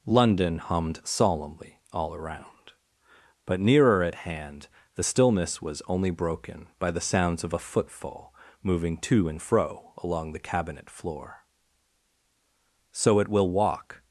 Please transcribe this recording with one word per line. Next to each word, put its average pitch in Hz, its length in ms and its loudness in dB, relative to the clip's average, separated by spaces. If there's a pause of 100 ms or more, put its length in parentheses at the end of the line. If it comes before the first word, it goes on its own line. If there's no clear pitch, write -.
London 101 500 4
hummed 80 460 -2
solemnly 78 760 -2 (140)
all 80 220 -6
around; - 560 -14 (760)
but 92 140 0
nearer 117 420 6
at 87 240 -4
hand, 76 420 -10 (280)
the - 80 -4
stillness 107 600 2
was 76 280 -8
only 92 200 0
broken 82 600 -6 (100)
by 90 100 -2
the 85 120 -4
sounds 87 420 0
of 85 100 -4
a 85 60 -4
footfall - 720 -6 (300)
moving 85 360 0
to 104 280 2
and 80 160 -6
fro - 560 -2
along 82 360 -4
the - 160 -12
cabinet 85 420 -6
floor. - 560 -12 (1400)
"So 104 280 4
it 101 80 2
will 101 220 2
walk 92 600 -2